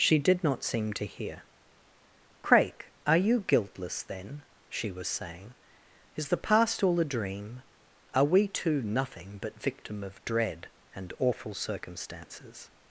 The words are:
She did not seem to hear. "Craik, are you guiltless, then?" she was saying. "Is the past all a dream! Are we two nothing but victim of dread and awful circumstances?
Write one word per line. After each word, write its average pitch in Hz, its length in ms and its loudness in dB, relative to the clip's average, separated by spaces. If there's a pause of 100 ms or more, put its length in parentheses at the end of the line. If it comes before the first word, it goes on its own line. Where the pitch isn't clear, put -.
She 160 140 6
did 180 260 4
not 139 200 2
seem 107 300 -2
to 104 120 -4
hear. 92 380 -8 (960)
"Craik, - 500 4 (140)
are 156 120 6
you 208 240 2
guiltless, 101 600 0
then?" 104 400 -10 (260)
she - 220 -6
was 90 180 -6
saying. 92 460 -8 (640)
"Is 151 140 -4
the 170 80 4
past 220 440 2
all 175 180 4
a 165 60 2
dream! 107 560 -4 (540)
Are 135 100 6
we 185 220 4
two 151 340 0
nothing 104 560 -4
but - 240 -8
victim 107 420 -4
of 95 220 -10
dread 104 440 0 (260)
and 92 240 -8
awful 123 340 0
circumstances? - 1200 -10 (180)